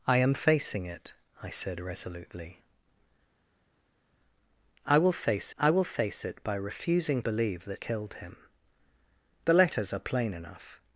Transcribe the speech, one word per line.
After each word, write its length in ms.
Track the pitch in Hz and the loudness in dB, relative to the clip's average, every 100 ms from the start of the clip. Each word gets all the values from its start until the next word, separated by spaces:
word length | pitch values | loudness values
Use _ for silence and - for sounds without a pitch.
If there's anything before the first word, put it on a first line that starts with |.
| - | 4
"I 100 | 127 | 4
am 160 | 127 | 4
facing 520 | 135 - 156 - 101 | 4 4 2 0 -4
it," 280 | 90 85 - - _ _ | -6 -10 -12 -16 _ _
I 80 | - | -8
said 280 | - 98 90 | -6 -6 -6
resolutely. 840 | 90 90 92 87 - 90 82 - _ _ _ _ _ _ _ _ _ _ _ _ _ _ _ _ _ _ _ _ _ _ | -6 -6 -6 -8 -12 -12 -12 -16 _ _ _ _ _ _ _ _ _ _ _ _ _ _ _ _ _ _ _ _ _ _
"I 120 | - 147 | 4 4
will 160 | 180 | 6
face 400 | 170 - 104 - - | 2 0 -2 -4 0
I 120 | 151 | 2
will 160 | 180 | 2
face 400 | 180 - 107 - | 0 -2 -2 -2
it 200 | 95 - | -8 -6
by 120 | - | -4
refusing 680 | 101 101 - - 175 160 131 | -4 -4 -6 0 0 2 0
believe 460 | 113 110 113 87 | 0 0 0 -2
that 160 | 101 | -8
killed 400 | 95 - 113 104 | -8 -4 -4 -6
him. 220 | - 87 - - _ _ _ _ _ _ _ _ _ | -12 -14 -18 -20 _ _ _ _ _ _ _ _ _
The 100 | - | 4
letters 380 | 175 175 - 98 | 6 6 2 -2
are 60 | 98 | -4
plain 340 | - 127 117 | -2 0 0
enough. 480 | 87 85 92 - - _ | -4 -10 -14 -18 -20 _